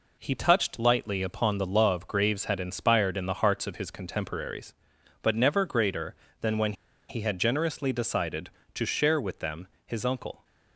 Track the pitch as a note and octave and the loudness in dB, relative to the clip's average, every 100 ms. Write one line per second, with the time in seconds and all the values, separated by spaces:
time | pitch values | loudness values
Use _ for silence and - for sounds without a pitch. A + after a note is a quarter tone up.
0 | _ _ - C3 - F#3 - - A#2 B2 | _ _ -4 0 4 4 4 2 4 4
1 | A2 G2 F#2 - A2+ G2+ F#2 G2+ A2 F2+ | 0 -2 -2 2 2 2 2 4 4 2
2 | - G2+ G#2 G2+ - F#2+ F2+ - - A2+ | 0 2 2 0 -2 -2 -4 0 2 4
3 | G2 F#2 F#2 F#2 G#2 G2+ - - F#2+ - | 2 0 -2 2 2 2 -4 -6 -8 -8
4 | F#2 G#2+ G2 E2+ C#2 G#1 - _ _ _ | -6 -4 -4 -4 -6 -8 -12 _ _ _
5 | _ _ A2+ A2 B2+ F3 F#3 A#2+ G#2 F2 | _ _ -2 2 2 2 0 0 0 -2
6 | D#2+ - _ _ A2+ A2 G#2+ G2 _ _ | -8 -10 _ _ -2 0 -2 -4 _ _
7 | - A#2 G#2+ F#2 A2+ C#3 E3 - C#3 B2 | -10 -4 -4 0 0 0 -4 -2 -2 -2
8 | A2+ G2+ E2+ D#2+ F2+ _ _ - A2+ - | -2 -2 -2 -4 -8 _ _ -6 -4 0
9 | D3 D#3+ G#2 - D#2+ D#2 F2+ _ _ A2+ | 0 0 -2 -6 -8 -8 -12 _ _ -4
10 | A#2+ C3 - - _ _ _ | -2 -4 -8 -12 _ _ _